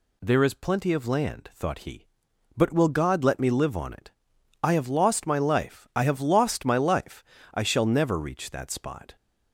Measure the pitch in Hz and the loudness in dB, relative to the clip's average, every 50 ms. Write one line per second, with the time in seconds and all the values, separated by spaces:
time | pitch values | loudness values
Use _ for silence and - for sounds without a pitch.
0 | _ _ _ _ - 95 123 131 139 135 - _ - 180 185 196 185 185 165 151 | _ _ _ _ -2 2 4 4 4 2 0 _ -4 -2 -2 -2 0 -2 -2 -2
1 | 120 117 127 147 147 104 - - _ - _ - - 82 71 - - - 60 - | -2 -2 -2 -2 -2 -4 -6 -10 _ -20 _ -6 -6 -6 -6 -6 -12 -14 -14 -14
2 | _ _ _ _ _ _ _ _ _ _ _ 113 - - 151 170 165 156 135 151 | _ _ _ _ _ _ _ _ _ _ _ 0 0 2 4 2 2 2 2 0
3 | 160 180 190 175 131 135 - - 131 127 120 131 151 156 104 87 71 64 57 - | 0 0 0 2 2 0 2 2 0 0 2 2 0 -2 -2 -6 -8 -8 -12 -16
4 | _ - _ _ _ _ _ _ _ _ _ _ - 151 170 165 127 123 135 151 | _ -20 _ _ _ _ _ _ _ _ _ _ 0 0 2 0 0 -2 0 2
5 | 180 220 226 - - 160 147 143 143 147 156 120 78 - - - - _ _ 156 | 2 2 2 0 -2 -2 -2 0 2 2 0 0 -2 -4 -14 -20 -20 _ _ 0
6 | 147 147 143 131 139 143 180 214 247 226 - - - 127 120 127 139 165 185 123 | 0 0 0 0 0 4 4 4 4 2 -2 -4 0 0 2 2 2 2 0 0
7 | - - - - _ _ - - - - - - 110 - - 127 113 113 117 139 | -2 -6 -20 -20 _ _ -20 -20 -20 -8 -6 -4 -2 0 2 2 2 4 2 2
8 | 160 131 98 80 76 69 62 - - - - 65 67 - - - - 67 65 - | 2 0 -2 -4 -4 -6 -10 -12 -14 -12 -12 -12 -10 -10 -12 -12 -10 -14 -14 -14
9 | - - - _ _ _ _ _ _ _ | -18 -20 -20 _ _ _ _ _ _ _